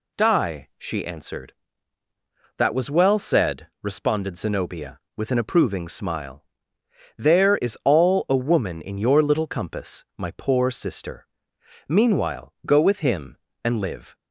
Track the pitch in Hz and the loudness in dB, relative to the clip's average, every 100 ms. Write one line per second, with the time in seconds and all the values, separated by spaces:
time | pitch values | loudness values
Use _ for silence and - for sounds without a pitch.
0 | _ - 220 190 92 76 67 _ - 107 | _ -2 2 2 0 -6 -12 _ -6 -4
1 | - 85 - 78 65 _ _ _ _ _ | -4 -8 -8 -8 -10 _ _ _ _ _
2 | _ _ _ _ _ _ 117 127 123 151 | _ _ _ _ _ _ 0 0 0 2
3 | 190 208 - 120 82 73 - _ 101 - | 4 2 2 2 2 -2 -12 _ -8 -2
4 | 127 104 95 90 110 101 87 85 71 65 | -2 0 -2 -4 -2 0 -2 -6 -10 -14
5 | _ - 110 120 113 175 127 92 85 - | _ -8 -2 -2 2 2 2 -2 -4 -6
6 | 92 80 69 67 _ _ _ _ _ _ | -4 -6 -8 -16 _ _ _ _ _ _
7 | - - 123 175 196 202 120 - 135 156 | -20 -2 2 4 4 2 -2 -2 4 4
8 | 175 190 - 135 127 165 101 82 - 98 | 4 2 0 -2 2 0 0 -6 -6 -2
9 | 113 143 147 147 160 135 87 78 - - | 2 2 4 0 0 -4 -6 -6 -6 -8
10 | - - 90 - - 127 127 - 95 - | -8 -8 -8 -4 0 2 0 -2 -6 -6
11 | - 64 _ _ _ _ _ - - 175 | -10 -12 _ _ _ _ _ -20 0 2
12 | 240 156 82 65 67 _ - 147 170 202 | 4 2 0 -4 -12 _ 2 4 4 0
13 | 143 90 67 - _ _ 117 117 95 64 | 0 -2 -6 -18 _ _ -2 -2 -2 -6
14 | 62 _ _ | -14 _ _